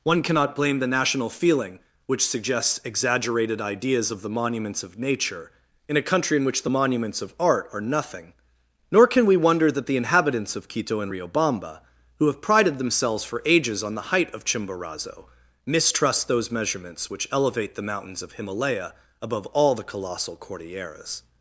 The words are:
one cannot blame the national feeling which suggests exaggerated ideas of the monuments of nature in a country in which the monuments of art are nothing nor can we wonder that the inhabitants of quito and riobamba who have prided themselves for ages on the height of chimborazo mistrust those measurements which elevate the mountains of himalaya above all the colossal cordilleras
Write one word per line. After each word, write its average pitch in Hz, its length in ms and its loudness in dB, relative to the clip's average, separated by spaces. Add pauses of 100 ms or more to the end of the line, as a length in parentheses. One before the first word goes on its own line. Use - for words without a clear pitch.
one 165 200 4
cannot 147 320 2
blame 143 240 0
the 127 80 0
national 127 420 0
feeling 123 500 0 (280)
which 131 200 0
suggests 113 560 -2
exaggerated 117 760 0
ideas 107 480 0
of 101 140 -6
the 104 80 -6
monuments 113 500 -4
of 98 160 -14
nature 117 540 -4 (360)
in 147 80 -4
a 147 60 4
country 165 340 0
in 139 80 2
which 131 200 0
the 123 60 -2
monuments 127 540 0
of 101 160 -10
art 143 360 2
are 104 80 -6
nothing 107 500 -6 (600)
nor 214 140 10
can 240 200 4
we 196 100 8
wonder 165 340 4
that 131 180 -2
the 139 100 2
inhabitants 127 580 2
of 101 140 -10
quito 107 320 -4
and 98 100 -6
riobamba 92 720 -2 (380)
who 151 80 4
have 143 160 -2
prided 202 340 4
themselves 120 480 0
for - 220 -6
ages 120 360 2
on 107 120 -4
the - 180 -6
height 185 220 0
of 110 100 -14
chimborazo 92 840 -8 (360)
mistrust 151 640 2
those 117 240 0
measurements 95 580 -6
which - 240 -8
elevate 123 420 0
the 104 140 -6
mountains 95 320 -8
of 90 120 -12
himalaya 104 600 -6 (300)
above 110 240 -6
all 143 260 4
the 110 100 -4
colossal 90 540 -8
cordilleras 85 880 -12 (180)